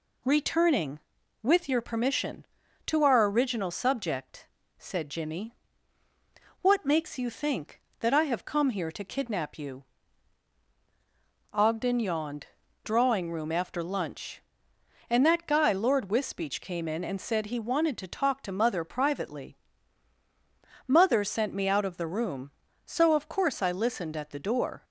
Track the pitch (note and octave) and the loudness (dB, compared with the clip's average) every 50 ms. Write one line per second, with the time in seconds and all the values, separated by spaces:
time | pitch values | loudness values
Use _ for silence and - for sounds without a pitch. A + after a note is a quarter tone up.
0 | _ _ _ _ _ B3+ C#4+ D4+ D4 - - E4 E4+ F4 D4 G3+ D#3 C3+ D3+ D3 | _ _ _ _ _ 2 2 2 2 0 2 4 4 4 4 4 2 -2 -6 -8
1 | _ _ _ _ _ _ _ _ - A3+ E4 F4 - - C4 A#3+ A#3 - A#3 A3 | _ _ _ _ _ _ _ _ 2 2 2 2 2 0 -2 -2 -2 -2 -4 0
2 | A#3 C4+ C4+ - - D#3 A#2+ A#2+ - _ _ _ _ _ _ _ _ - - D#4 | 0 0 0 -2 -4 -6 -8 -10 -16 _ _ _ _ _ _ _ _ 0 2 4
3 | D4+ C#4 C4 A#3 G#3+ G3+ G3 A3+ C4+ B3 - A3+ G3+ F3 - - - B3+ C4+ A3+ | 6 6 6 6 4 4 4 2 2 2 -2 -2 -4 -4 -4 0 0 0 0 0
4 | - E3+ C#3 B2+ - _ - - - _ _ _ _ _ _ _ - - - F3 | -2 -2 -4 -4 -6 _ -20 -20 -20 _ _ _ _ _ _ _ -12 -4 -4 -4
5 | D#3 C#3+ - E3 D#3 D3+ D#3 F3 G#3+ A#3 _ _ _ _ _ _ _ _ _ _ | -4 -2 -6 -6 -4 -4 -4 -6 -6 -8 _ _ _ _ _ _ _ _ _ _
6 | _ _ _ _ _ _ _ - _ - _ _ - F#4 G4+ G4 - C#4 D4 D#4+ | _ _ _ _ _ _ _ -20 _ -20 _ _ 4 4 4 4 2 2 0 0
7 | D#4+ - - - B3 A#3+ - - - D4+ C4+ F3 C#3+ - - _ _ _ _ _ | 0 -2 -6 -4 -4 -4 -4 -4 -2 -2 -2 -2 -4 -8 -16 _ _ _ _ _
8 | - A#3 B3+ D4 D#4+ C#4+ B3+ - - - - D4 D4 C4+ G#3 G3+ E3+ D#3+ - - | 0 2 2 2 2 2 -2 -4 -4 -2 0 2 2 2 0 0 -4 -4 -4 -8
9 | G3 - - C4+ C4+ A3 A3 F3 D#3 - - - D3 C#3 C3 C3+ C#3 _ _ _ | -10 -6 -4 -6 -4 -2 -2 -2 -2 -4 -6 -8 -8 -8 -8 -10 -14 _ _ _
10 | _ _ _ _ _ _ _ _ _ _ _ _ _ _ _ _ _ _ _ _ | _ _ _ _ _ _ _ _ _ _ _ _ _ _ _ _ _ _ _ _
11 | _ _ _ _ _ _ _ _ _ _ - G#3+ G#3 A3+ A#3 A3 B3 B3 B3 A#3+ | _ _ _ _ _ _ _ _ _ _ 0 2 4 4 2 2 0 0 0 2
12 | A3+ F#3+ E3+ D#3+ D#3 D3 C#3+ D3 - - _ _ _ _ _ _ _ - G#3+ A#3 | 0 0 0 -2 -2 -4 -8 -10 -12 -14 _ _ _ _ _ _ _ 0 2 2
13 | B3 B3+ A#3 F#3+ F3 E3 E3+ D#3+ D#3 D#3 D#3+ E3+ F3+ - - F3 E3 F3 G3 G3 | 4 4 2 0 0 -2 -4 -4 -2 -2 0 -2 -2 -2 -4 -6 -4 -2 -2 -2
14 | E3+ C#3+ - - - - - - _ _ _ _ _ _ _ _ _ _ _ _ | -2 -4 -6 -10 -14 -14 -14 -16 _ _ _ _ _ _ _ _ _ _ _ _
15 | - _ A#3+ B3 C4 D#4+ E4+ E4+ _ - D4 D#4 D#4 B3 G3 F#3+ G#3+ B3 C#4 C4+ | -4 _ 2 4 6 4 4 2 _ 0 2 2 4 2 2 2 2 2 2 2
16 | G#3 F3 G3 C4 C#4 - - - E3 C#3 - - - - F3+ E3+ E3 D#3+ D#3 D#3+ | 0 0 0 0 0 -2 -6 -6 -6 -6 -6 -10 -8 -6 -4 -4 -2 -2 -2 -4
17 | F3+ D3 F#3+ F#3+ - - A3+ G#3+ G#3 G3+ A#3+ A#3+ G#3+ A3+ B3+ D4 D#4+ D#4+ A#3 - | -2 -4 -4 -6 -2 -2 -2 -2 -2 -2 -4 -4 -2 -2 0 0 0 0 -2 -4
18 | G3 F3 - - C#4 C#4 C4+ - - G3+ F#3 G3 A3 A#3+ G#3+ F3 E3 _ - B3 | -10 -12 -6 -2 0 0 0 -2 -6 -8 -2 2 2 2 2 0 -6 _ -2 -2
19 | C4+ D4 C#4+ G3+ D#3 - D3 D3 C3+ C3 C#3 _ _ _ _ _ _ _ _ _ | 0 0 0 -2 -6 -8 -8 -12 -12 -12 -16 _ _ _ _ _ _ _ _ _
20 | _ _ _ _ _ _ _ _ _ _ _ _ _ _ - - _ - C4 D#4+ | _ _ _ _ _ _ _ _ _ _ _ _ _ _ -20 -18 _ 4 6 6
21 | F#4 F4+ B3 G#3+ G3+ - - A#3 G#3+ G3+ - G3+ G3 F#3+ G3 G#3 G3+ F#3+ E3 - | 6 6 4 0 0 0 -2 -2 -2 -2 -2 -2 0 2 0 0 0 -2 -4 -4
22 | E3+ D#3+ F3 G#3+ A#3+ G3 C#3+ B2+ C3 C#3+ _ _ _ _ _ _ _ - - - | -6 -4 -2 -2 -2 -2 -4 -6 -8 -12 _ _ _ _ _ _ _ -12 2 2
23 | E4 E4 D#4 D4 - _ - - F#4+ D4 - - G#3 F3+ F3+ F#3 A3 B3 - - | 4 4 4 2 0 _ -2 0 0 0 0 0 -2 -2 0 0 -2 -2 -2 -4
24 | F3+ D#3+ D#3 D#3 D3 _ - D3 C#3+ F#3+ A#3+ C4 F3+ F2 - - _ _ | -6 -4 -4 -6 -8 _ -10 -6 -4 -2 0 0 0 -2 -4 -10 _ _